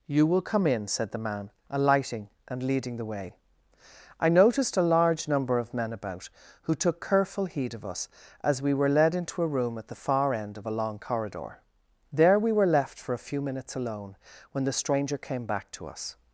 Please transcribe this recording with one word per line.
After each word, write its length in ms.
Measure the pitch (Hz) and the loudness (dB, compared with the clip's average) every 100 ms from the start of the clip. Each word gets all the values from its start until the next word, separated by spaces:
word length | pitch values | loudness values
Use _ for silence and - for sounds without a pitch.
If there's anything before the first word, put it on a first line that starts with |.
| - | 0
"'You 180 | 147 | 2
will 160 | 156 185 | 4 2
come 240 | 175 214 | 2 2
in,' 220 | 175 117 104 | 2 2 -2
said 240 | - 110 | -4 -4
the 120 | 113 | -4
man, 280 | 110 104 101 _ _ | -4 -6 -8 _ _
alighting 600 | 139 139 139 131 113 101 _ - | 0 4 4 0 -10 -10 _ -10
and 160 | 127 | -4
leading 340 | 131 135 127 117 | 0 -2 -2 -8
the 80 | |
way. 300 | 110 104 92 - _ _ _ _ - - - - | -6 -8 -10 -14 _ _ _ _ -20 -20 -20 -2
I 100 | 165 | 4
noticed 460 | 170 214 240 254 - | 6 6 4 -2 0
a 140 | 175 | 2
large 360 | 165 170 160 - | 4 4 0 0
number 320 | 143 127 123 | -2 2 0
of 140 | 117 | 0
men 200 | 120 113 | -4 -4
about, 360 | 113 101 90 - _ - - | -6 -8 -8 -12 _ -20 -12
who 120 | - | -4
took 320 | 156 175 165 - | 0 0 -2 0
careful 380 | 196 190 - | 2 2 -4
heed 280 | 185 151 123 | -4 -4 -6
of 120 | 113 | -6
us, 220 | 104 87 - - - - | -8 -8 -10 -14 -20 -4
as 180 | - 131 | -2 0
we 120 | 143 | 0
were 160 | 139 143 | 2 4
led 240 | 143 160 | 6 4
into 300 | 180 170 - | 2 -6 -2
a 40 | 165 | 0
room 300 | 139 120 113 | 0 -2 -4
at 100 | - | -10
the 140 | - | -8
far 320 | - 135 139 | 0 2 2
end 240 | 117 104 104 | 0 -4 -8
of 80 | |
a 120 | 110 110 | -4 -2
long 220 | 110 107 | -4 -6
corridor. 600 | - 117 107 87 58 - _ _ _ _ _ | -4 -4 -4 -8 -10 -14 _ _ _ _ _
There 280 | 139 165 208 | 4 6 6
we 120 | 226 | 4
were 140 | 214 190 | 2 4
left 320 | 151 131 - | 4 2 -10
for 160 | - | -6
a 120 | 123 - | -6 -4
few 160 | 143 | -4
minutes 340 | 139 131 - 131 | -4 -6 -8 -6
alone, 400 | 120 104 98 98 - - - | -6 -6 -10 -14 -20 -20 -8
when 120 | 139 | -2
the 80 | 135 | -2
stranger 460 | 131 - 139 139 143 | -2 0 0 0 -6
came 280 | - 131 110 | -4 -6 -2
back 240 | 101 - | -4 -6
to 160 | - 80 | -12 -12
us. 280 | - - - _ | -10 -14 -14 _